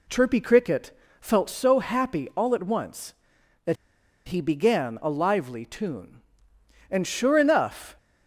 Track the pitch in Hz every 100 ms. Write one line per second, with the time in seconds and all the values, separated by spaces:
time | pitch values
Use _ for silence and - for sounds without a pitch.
0 | _ - 254 247 - 240 240 139 - _
1 | _ _ - 208 - - 254 262 175 247
2 | 262 165 131 - 240 240 185 220 95 -
3 | - _ _ _ _ _ - 160 _ _
4 | _ _ - 180 151 147 208 208 127 113
5 | 156 147 180 208 127 120 117 - 214 117
6 | - - _ _ _ _ _ _ _ 190
7 | 175 - 247 302 285 294 113 - - -
8 | _ _